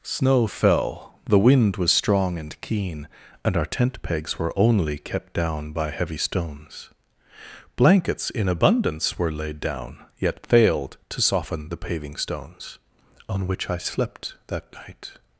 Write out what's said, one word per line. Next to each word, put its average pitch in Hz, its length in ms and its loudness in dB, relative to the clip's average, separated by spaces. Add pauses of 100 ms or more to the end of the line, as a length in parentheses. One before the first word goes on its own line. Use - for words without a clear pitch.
Snow 131 440 2
fell, 80 640 0 (120)
the 107 120 6
wind 110 400 6
was 90 140 0
strong 95 500 0
and 76 220 -10
keen, 90 480 -4 (340)
and 92 140 2
our 80 80 2
tent - 360 -2
pegs 78 380 -4
were - 180 -2
only 95 400 4
kept - 360 -8
down 78 400 -2
by 78 180 -2
heavy 82 280 -4
stones. 78 720 -6 (880)
Blankets 175 540 4
in 101 180 0
abundance 92 680 0
were 85 140 0
laid 78 280 -6
down, 67 460 -6 (140)
yet - 260 -2
failed 87 520 4 (120)
to - 120 -6
soften 80 500 -2
the 92 80 -4
'paving 76 400 -6
stones' - 600 -10 (520)
on 95 180 -2
which - 220 -4
I 90 80 -2
slept - 560 -6 (140)
that - 260 -6
night! - 380 -18 (280)